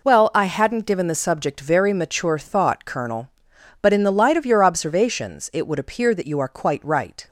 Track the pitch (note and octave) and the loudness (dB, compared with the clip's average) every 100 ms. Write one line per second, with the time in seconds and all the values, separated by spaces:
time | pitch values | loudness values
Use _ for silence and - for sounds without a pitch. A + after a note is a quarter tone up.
0 | C#4 A#3 A3 G#3+ F#3+ E3+ G#3+ A3+ G#3 F#3+ | 6 4 4 2 0 0 0 0 -2 -2
1 | F3 D#3 - D#3+ C#3+ - C#3 E3+ G3+ G3 | 0 -2 -2 -2 -4 -6 0 2 2 0
2 | D#3+ - E3+ D#3 - G3+ D#3+ - - C#3 | -4 -4 -2 -2 -2 0 0 -2 -8 -8
3 | A#2+ A2+ C3 _ _ _ - _ G3+ G3+ | -6 -8 -10 _ _ _ -20 _ 2 4
4 | G3+ G3 A#3+ D#4+ B3 G#3+ F#3 E3+ D#3+ E3+ | 2 4 2 2 2 4 4 2 -2 0
5 | A#3 - G#2+ D2 - D#3+ D3 D3+ D#3+ - | 0 -2 -10 -12 -10 -8 -4 -6 -6 -2
6 | A#3+ F#3+ C#3+ D3 C3 - F3 D3 C3+ D3+ | 0 0 -4 -4 -4 -4 -4 -4 -2 -2
7 | F#2+ - - | -4 -16 -20